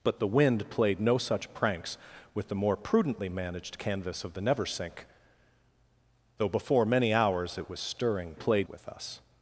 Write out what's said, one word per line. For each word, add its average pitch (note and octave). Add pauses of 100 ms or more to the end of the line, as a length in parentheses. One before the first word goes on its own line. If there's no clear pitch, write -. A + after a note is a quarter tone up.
But -
the G#2+
wind A#2
played G2+
no A#2
such -
pranks F#2+ (360)
with G#2
the G#2
more G2+
prudently C3+
managed F2+
canvas F#2+
of F2
the F#2
Neversink, G2 (1300)
though G#2
before A2+
many A#2
hours F#2+
it F2
was F2
stirring F#2
played G#2
with -
us. - (200)